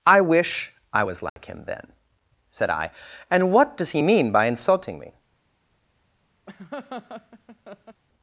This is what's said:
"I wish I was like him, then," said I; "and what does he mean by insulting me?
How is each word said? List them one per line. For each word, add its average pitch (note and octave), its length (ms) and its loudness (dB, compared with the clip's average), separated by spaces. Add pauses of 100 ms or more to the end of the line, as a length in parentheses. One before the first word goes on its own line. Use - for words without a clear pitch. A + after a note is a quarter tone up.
"I G3 160 8
wish E3+ 520 0 (180)
I G#2 120 0
was F#2 220 -6
like - 240 -12
him, - 180 -16
then," - 160 -10 (720)
said F#2+ 180 -2
I; D#2+ 220 -4 (400)
"and F#3 200 2
what C#4 240 2
does E3+ 160 -6
he D3 120 0
mean D#3 320 2
by G#2+ 140 4
insulting A#2+ 520 -2
me? - 140 -20 (3000)